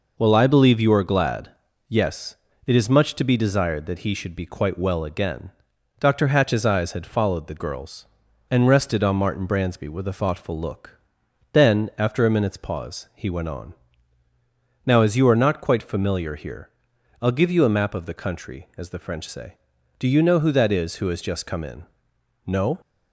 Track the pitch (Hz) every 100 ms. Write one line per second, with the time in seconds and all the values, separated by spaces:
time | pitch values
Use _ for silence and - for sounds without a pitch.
0 | _ _ 110 107 131 143 131 113 110 107
1 | 92 95 76 55 - _ _ _ _ 110
2 | 80 - - - _ _ - 123 107 139
3 | 151 - 120 123 110 101 87 76 80 90
4 | 107 98 92 82 85 - 101 85 92 85
5 | 78 76 98 65 92 _ _ _ _ _
6 | 143 139 143 143 135 117 113 98 87 90
7 | 85 - 107 87 76 76 80 67 76 -
8 | _ _ _ _ _ 123 123 139 - 107
9 | 101 98 98 73 92 98 92 87 76 82
10 | 95 92 98 90 - 80 80 - - _
11 | _ _ _ _ _ 151 135 104 107 -
12 | 107 - 113 110 101 - - 80 60 -
13 | - _ 101 85 82 67 57 - _ _
14 | _ _ _ _ _ _ _ _ - 117
15 | 110 113 131 113 135 151 - 117 - 101
16 | 98 95 78 73 76 55 - _ _ _
17 | _ _ 120 123 175 175 127 104 101 95
18 | 85 82 98 85 - 65 - - 87 87
19 | - 80 - - 58 _ _ _ _ _
20 | 127 143 170 175 160 135 110 98 82 -
21 | 95 87 - 85 - 87 76 58 82 _
22 | _ _ _ _ - 95 101 175 _ _
23 | _